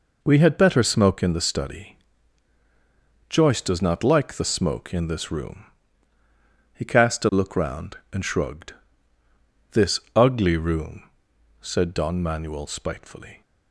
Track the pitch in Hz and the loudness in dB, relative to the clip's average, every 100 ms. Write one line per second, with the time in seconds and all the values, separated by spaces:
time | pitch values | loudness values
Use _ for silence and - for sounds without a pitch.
0 | _ _ - 143 160 151 190 131 113 - | _ _ 2 6 6 6 4 4 0 4
1 | 98 - 90 82 - 80 69 62 - _ | 4 4 -2 -2 -4 -4 -6 -10 -16 _
2 | _ _ _ _ _ _ _ _ _ _ | _ _ _ _ _ _ _ _ _ _
3 | _ _ _ - 156 120 - 87 90 85 | _ _ _ 4 4 4 -2 0 0 2
4 | 120 156 - - 95 - 87 60 - 90 | 2 2 0 -6 -6 -2 -2 -4 -6 -6
5 | 82 80 - 80 64 - - _ _ _ | -4 -6 -6 -8 -8 -14 -20 _ _ _
6 | _ _ _ _ _ _ _ _ 123 123 | _ _ _ _ _ _ _ _ 0 4
7 | 117 - 110 95 95 - 73 71 90 - | 4 2 0 0 0 -2 -4 -6 -12 -16
8 | _ 98 - 95 69 76 - - _ _ | _ -8 -4 -4 -4 -8 -18 -20 _ _
9 | _ _ _ _ _ _ _ 113 98 - | _ _ _ _ _ _ _ 0 0 -2
10 | _ 110 131 123 92 82 80 80 78 73 | _ 2 2 4 0 0 -2 -4 -6 -16
11 | _ _ _ _ _ _ - - 87 87 | _ _ _ _ _ _ -6 -2 -2 -2
12 | 78 90 85 78 80 73 73 - - - | -2 -2 -4 -4 -8 -10 -10 -10 -10 -12
13 | - - - - _ _ _ | -16 -20 -20 -20 _ _ _